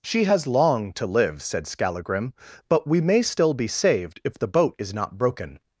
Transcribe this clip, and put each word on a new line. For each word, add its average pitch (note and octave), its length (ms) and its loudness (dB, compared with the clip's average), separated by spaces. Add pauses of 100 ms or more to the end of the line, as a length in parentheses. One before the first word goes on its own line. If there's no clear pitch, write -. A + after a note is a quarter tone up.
"She A3+ 200 0
has F#3 240 2
long B2 460 2
to - 120 -4
live," F#2 380 0
said E2 240 -6
Skallagrim, F#2+ 680 -4 (360)
"but D#3+ 180 2
we E3 140 2
may F#3+ 200 4
still D#3+ 320 0
be A#2+ 140 -2
saved G2 560 0
if - 160 -4
the A#2 80 -2
boat D#3+ 320 2
is G2 140 -8
not G#2 240 -6
broken." G2 420 -4 (200)